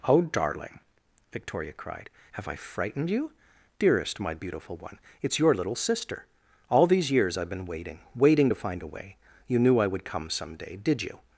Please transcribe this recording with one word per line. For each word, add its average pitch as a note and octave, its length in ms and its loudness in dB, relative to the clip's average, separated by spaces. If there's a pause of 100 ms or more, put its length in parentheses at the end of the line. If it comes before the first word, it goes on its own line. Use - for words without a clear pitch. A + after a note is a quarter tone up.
"Oh, D3 160 6
darling!" D#2 580 -4 (520)
Victoria E2 420 -10
cried. - 360 -12 (240)
"Have - 140 -10
I - 80 -6
frightened C#3 540 -6
you? C4+ 220 -4 (480)
Dearest A#2+ 400 2
my E2+ 140 -4
beautiful E2+ 440 -10
one, E2+ 220 -16 (220)
it's - 180 -4
your D3+ 160 4
little F#2 200 -2
sister. - 520 -4 (420)
All C3+ 160 6
these F3 260 2
years G2 260 2
I've F2 120 -4
been F#2 180 -8
waiting E2 320 -10 (180)
waiting C#3+ 340 6
to A2 80 2
find F2+ 260 -6
a E2 60 -10
way. - 300 -14 (300)
You A#2+ 120 2
knew B2 200 6
I G2+ 80 4
would F#2+ 180 -4
come D#2+ 240 -8
some D#2+ 260 -8
day, E2+ 260 -14
did C#3 200 0
you?" - 180 -12 (180)